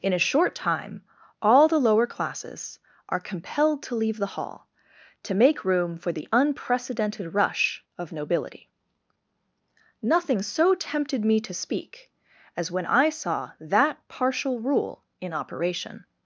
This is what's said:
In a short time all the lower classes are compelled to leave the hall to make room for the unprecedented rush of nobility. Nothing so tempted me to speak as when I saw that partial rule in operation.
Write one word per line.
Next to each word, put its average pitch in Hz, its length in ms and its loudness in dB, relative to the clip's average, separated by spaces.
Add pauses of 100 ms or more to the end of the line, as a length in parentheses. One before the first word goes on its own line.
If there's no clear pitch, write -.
In 190 120 0
a 180 60 0
short - 360 2
time - 480 -4 (380)
all 262 260 8
the 311 120 2
lower 226 280 4
classes - 720 -8 (300)
are 180 100 -2
compelled 285 640 -2
to - 120 -6
leave 220 220 0
the 202 200 -4
hall - 300 -8 (560)
to - 100 -4
make 254 320 4
room 175 320 0
for 175 140 -4
the - 200 -6
unprecedented 240 1000 0
rush - 500 0 (140)
of - 140 -6
nobility. 151 580 -2 (1300)
Nothing 269 400 2
so 339 320 4
tempted 285 500 -2
me 220 180 4
to 220 120 -10
speak - 560 -8 (480)
as 170 140 -4
when 180 140 -2
I 277 240 4
saw 160 500 -4
that 214 480 0
partial 262 520 -2
rule 226 440 -2 (160)
in 180 140 -6
operation. 160 720 -4 (200)